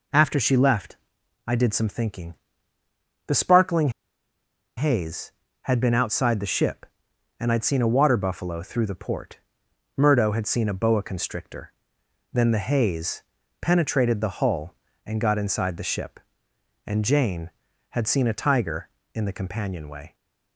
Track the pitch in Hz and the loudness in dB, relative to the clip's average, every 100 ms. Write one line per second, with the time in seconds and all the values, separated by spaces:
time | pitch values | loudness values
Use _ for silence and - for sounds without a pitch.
0 | _ 143 156 180 - 127 135 107 - - | _ 4 4 2 2 4 4 2 -4 -20
1 | _ _ _ _ - 120 120 - 110 - | _ _ _ _ -4 0 2 2 -2 -2
2 | 113 - 85 82 _ _ _ _ _ _ | -4 -4 -12 -12 _ _ _ _ _ _
3 | _ _ - 143 - 180 180 170 147 - | _ _ -4 -2 4 4 6 2 0 -2
4 | _ _ _ _ _ _ _ - 151 110 | _ _ _ _ _ _ _ -4 0 0
5 | 80 - - _ _ _ - 127 120 120 | -2 -8 -12 _ _ _ -2 2 2 2
6 | 117 - 123 110 95 - 113 - - _ | 0 0 0 0 -2 0 -2 -2 -20 _
7 | _ _ _ _ 117 117 - 135 117 123 | _ _ _ _ 0 0 0 0 2 4
8 | 147 117 98 90 90 85 90 120 107 92 | 4 2 0 -4 -6 -6 -4 -2 -2 -4
9 | - 87 57 - _ _ _ _ _ - | -6 -6 -8 -20 _ _ _ _ _ 2
10 | 147 135 107 110 104 123 107 95 113 113 | 4 6 4 0 -2 -2 -2 0 0 0
11 | - 90 - 87 - 73 65 _ _ _ | -2 -8 -6 -8 -10 -14 -14 _ _ _
12 | _ _ _ 123 120 110 95 143 110 82 | _ _ _ 0 2 2 0 0 2 0
13 | 82 - _ _ _ _ - 180 151 143 | -6 -10 _ _ _ _ 0 0 2 0
14 | 120 110 104 - 127 82 80 _ _ _ | 2 2 -2 0 0 0 -6 _ _ _
15 | - 110 110 104 101 - 92 87 90 - | -6 -2 0 0 -2 -2 -4 -4 -6 -6
16 | 76 - _ _ _ _ _ _ - 107 | -8 -12 _ _ _ _ _ _ -4 -2
17 | 104 147 117 87 82 _ _ _ _ 123 | 2 2 0 -2 -8 _ _ _ _ -4
18 | 110 139 120 107 147 135 92 80 - _ | -2 0 0 0 0 0 0 -6 -8 _
19 | _ 113 104 - 95 110 101 90 76 73 | _ -6 -6 -4 -6 -4 -6 -6 -8 -12
20 | 73 _ _ _ _ | -16 _ _ _ _